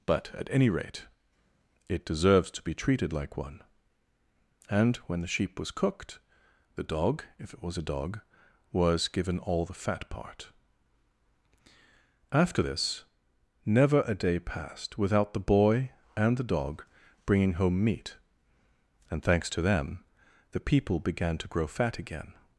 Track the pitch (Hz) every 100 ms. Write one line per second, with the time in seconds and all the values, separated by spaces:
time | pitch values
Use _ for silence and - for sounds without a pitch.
0 | - 78 - - - 131 127 80 - -
1 | - _ _ _ _ _ _ _ - 87
2 | - 78 92 98 85 - - 80 - 131
3 | 78 73 71 - 71 76 - _ _ _
4 | _ _ _ _ _ _ - 104 117 120
5 | - 87 85 - 98 - 80 - 196 -
6 | - - _ _ _ _ _ - 80 78
7 | 90 135 - - - - 87 87 78 71
8 | 78 104 _ _ _ _ _ 90 85 82
9 | - 98 90 90 - 85 85 - - 92
10 | - - - - - _ _ _ _ _
11 | _ _ _ _ _ _ _ _ _ _
12 | _ _ _ 139 175 - 71 67 - -
13 | - _ _ _ _ _ - 110 143 147
14 | 117 98 95 87 - - 73 - - -
15 | 98 104 104 101 92 101 107 117 135 _
16 | _ - 110 123 120 85 71 78 - _
17 | - _ - 98 95 87 92 90 110 87
18 | - - _ _ _ _ _ _ _ _
19 | _ 80 101 87 - - 87 95 73 -
20 | _ _ _ _ _ - - 139 - 87
21 | 90 85 85 80 - 85 78 - 120 -
22 | 85 80 - - _